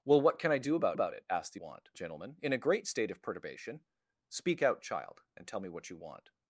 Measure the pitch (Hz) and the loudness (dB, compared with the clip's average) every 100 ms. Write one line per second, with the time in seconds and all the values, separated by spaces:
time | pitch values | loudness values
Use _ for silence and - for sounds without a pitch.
0 | 135 143 151 - 165 139 131 165 98 85 | 8 8 8 4 2 2 2 2 2 2
1 | 90 - - 87 - 95 82 64 _ - | 0 -2 -4 -4 -4 -12 -12 -14 _ -12
2 | 85 78 101 156 143 131 143 202 - - | -10 -10 -12 -6 -2 0 2 2 0 -2
3 | 107 95 - 85 78 65 - 151 _ _ | -2 -2 -6 -6 -8 -10 -12 -12 _ _
4 | _ _ _ - 185 165 139 - - 87 | _ _ _ -4 -2 2 2 2 -4 -8
5 | 50 - _ - - 104 95 82 - 85 | -8 -18 _ -18 -10 -8 -8 -10 -12 -14
6 | 85 52 _ _ | -14 -16 _ _